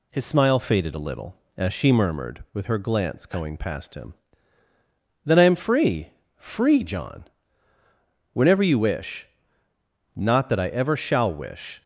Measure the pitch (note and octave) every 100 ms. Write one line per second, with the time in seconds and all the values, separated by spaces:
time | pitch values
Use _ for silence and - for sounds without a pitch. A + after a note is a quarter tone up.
0 | _ C#3 - D3 C3 C3 - G#2 D#2+ D2+
1 | D2 A#1 G#1+ - _ - F#2 - C#3 A#2+
2 | F#2+ D2+ B1 - - G#2 F#2+ A2 G2 A2
3 | F2 - - F2+ D#2 D#2 F#2 D2 - -
4 | A1+ - _ _ _ _ _ _ _ _
5 | _ _ C#3+ E3 F3+ F3 - B3+ D#4 E2
6 | D2+ _ _ _ - - C4 C#4+ E2 F#2
7 | B1+ - - _ _ _ _ _ _ _
8 | _ _ _ G#2+ C#3+ F#3+ F#3+ B2+ G#2+ F2
9 | F#2+ - - _ _ _ _ _ _ _
10 | _ - G#2 B2+ C3 G2 F#2 A#2 C3+ D3+
11 | - C3+ A2 D2+ C2 - - -